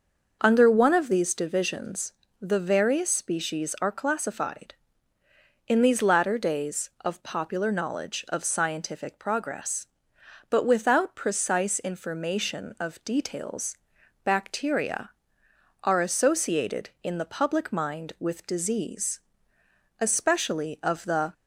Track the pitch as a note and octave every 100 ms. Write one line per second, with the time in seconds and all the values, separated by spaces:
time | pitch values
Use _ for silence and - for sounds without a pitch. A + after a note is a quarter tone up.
0 | _ _ _ _ A3 A3+ A#3 A3 B3+ F4+
1 | C4+ F#3 E3+ - E3 F#3 F3+ E3+ - F#3+
2 | - _ _ _ F3+ G3+ F3+ G3 A3 D4
3 | F4+ - - E3 - D#3 D#3 - G3 -
4 | C#4 D4+ - - C#3 - - - _ _
5 | _ _ _ _ _ _ _ A3+ B3+ B3
6 | G3+ F3 F3 A3+ F3 D3 D3 - - _
7 | F3+ F3 - E3+ D#3+ F#3 G#3 G3 D#3+ -
8 | - - - E3 - - D#3+ D#3 - D3+
9 | C#3+ _ G3+ A3+ - - - - - _
10 | _ _ - - _ A#3 A#3+ A#3 A#3 C4+
11 | F#4+ - G#3+ G3 - F3+ G3 - G3 F3+
12 | F3 E3 E3 G3+ - - - - E3+ -
13 | - C4 - - - - - - _ _
14 | _ _ - G3 - - C#4+ C4 C#3 -
15 | - _ _ _ _ _ _ _ - F#3
16 | F3 - B3+ A3 - D#3+ A2+ - - _
17 | E3+ F3 D#3+ - D4 D#4 D#4 F3+ D3+ D#3
18 | D#3+ - E3+ E3+ - F3+ F3+ A3+ D#3 -
19 | - - _ _ _ _ _ _ _ _
20 | A3+ - - E4+ - D#3+ D#3 D3+ E3 E3
21 | F3 D#3+ D#3 -